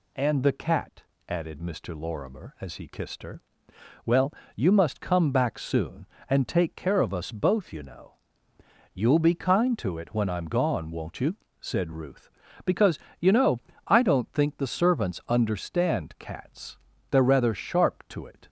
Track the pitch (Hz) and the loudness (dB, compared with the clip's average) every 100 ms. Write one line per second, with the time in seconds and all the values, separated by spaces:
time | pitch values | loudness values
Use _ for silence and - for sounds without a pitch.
0 | _ - 143 147 135 - - 156 - - | _ -4 0 2 2 0 -2 -2 -2 -20
1 | _ _ - 90 78 78 85 80 - 78 | _ _ -6 -6 -4 -8 -8 -8 -10 -8
2 | 82 78 67 67 104 _ 92 - 82 - | -6 -6 -8 -14 -16 _ -12 -10 -12 -8
3 | 82 - 85 - _ _ _ - - - | -10 -10 -12 -14 _ _ _ -20 -20 -12
4 | - 120 139 - - - 147 208 160 - | 0 2 2 -6 -18 0 4 4 2 -2
5 | - 180 156 127 120 - - 123 82 - | -2 2 2 2 0 -4 -2 0 -2 -8
6 | 90 _ - 139 131 175 170 - 185 202 | -20 _ -2 0 2 0 0 -2 -2 0
7 | 107 92 - 107 156 220 - 156 - 120 | 0 -2 -6 -2 0 0 -4 -12 -12 -16
8 | - _ _ _ _ _ _ _ _ 92 | -20 _ _ _ _ _ _ _ _ -2
9 | 110 156 160 175 - 196 247 233 101 82 | 2 4 4 2 2 2 2 -2 -4 -6
10 | 85 107 101 87 82 117 156 110 80 82 | -4 -2 0 -2 -2 0 0 -2 -4 -6
11 | 82 - 135 202 _ _ - 110 85 80 | -8 -2 -4 -4 _ _ -4 -4 -2 -6
12 | 76 - _ _ - - - 180 202 160 | -10 -14 _ _ -20 -6 -4 2 2 2
13 | - _ 180 220 247 123 _ - - 214 | -12 _ 2 4 2 0 _ -20 2 2
14 | 240 135 117 - 147 - 139 - 175 151 | 4 2 0 0 0 0 -6 0 2 2
15 | 95 - - 120 110 104 - 175 180 110 | 0 -4 0 2 2 0 -4 -2 0 -2
16 | 73 - - 95 - - - - _ _ | -4 -14 -12 -12 -14 -18 -18 -18 _ _
17 | _ 139 127 135 120 104 - 175 165 _ | _ 2 4 4 2 -2 -4 2 0 _
18 | - 101 87 - - | -14 -12 -12 -16 -20